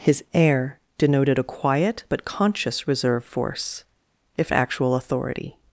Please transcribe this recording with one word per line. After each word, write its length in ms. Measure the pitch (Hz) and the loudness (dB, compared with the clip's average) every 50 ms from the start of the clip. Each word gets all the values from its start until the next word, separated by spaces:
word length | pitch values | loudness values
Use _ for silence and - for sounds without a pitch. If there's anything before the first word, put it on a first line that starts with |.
His 220 | - - 143 - - _ - | 4 2 2 2 -2 _ 2
air 460 | 175 165 156 143 131 127 135 - _ _ _ _ | 4 4 4 4 2 -2 -4 -8 _ _ _ _
denoted 400 | - 156 147 143 135 139 139 131 | 0 2 4 4 4 4 4 2
a 60 | 135 127 | 0 0
quiet 600 | - - - - 139 135 143 175 214 233 - - _ | -4 -8 -2 0 0 2 2 0 0 -2 -6 -6 _
but 140 | 151 - | -8 -6
conscious 640 | _ - - - 202 214 202 - - 127 120 - - | _ -12 -2 0 0 0 0 -2 -4 -6 -6 -6 -4
reserve 380 | - 139 - - 123 120 120 - | -2 -2 0 0 0 0 0 -4
force, 580 | - - 123 123 - - - - - - - - _ _ _ _ _ _ _ _ _ _ | -6 -6 -4 -4 -4 -6 -8 -10 -10 -10 -12 -16 _ _ _ _ _ _ _ _ _ _
if 160 | - 160 - - | -4 -2 0 2
actual 420 | - 127 - - - 135 127 127 | 0 0 0 -2 -2 0 0 0
authority. 640 | 127 - - 139 127 131 131 - - - 139 - _ _ _ | 0 -2 -4 -4 -4 -4 -4 -6 -8 -10 -12 -14 _ _ _